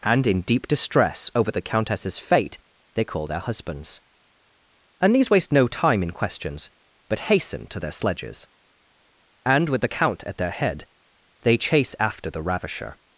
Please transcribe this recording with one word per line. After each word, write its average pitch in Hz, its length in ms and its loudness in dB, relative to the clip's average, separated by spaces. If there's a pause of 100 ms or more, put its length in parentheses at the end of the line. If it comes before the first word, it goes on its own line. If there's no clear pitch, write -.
And 123 220 4
in 95 160 4
deep 120 260 0
distress - 680 0
over 110 160 2
the - 100 -4
countess's 107 560 -2
fate - 400 0 (380)
they 113 80 0
call 78 240 -4
their 78 120 -4
husbands. - 600 -6 (1000)
And 202 160 6
these 262 140 4
waste 196 220 4
no 135 160 6
time 120 360 2
in 85 80 -2
questions, - 580 -4 (400)
but 107 100 -2 (120)
hasten 73 360 0
to - 120 -8
their 82 120 -6
sledges. - 560 -4 (960)
And 143 240 2
with 127 120 0
the 120 60 0
count 120 420 -2
at - 100 -8
their 87 140 -2
head 85 340 -4 (580)
they 117 140 4
chase 131 420 2
after 107 300 -2
the 80 140 -6
ravisher. 87 560 -6 (180)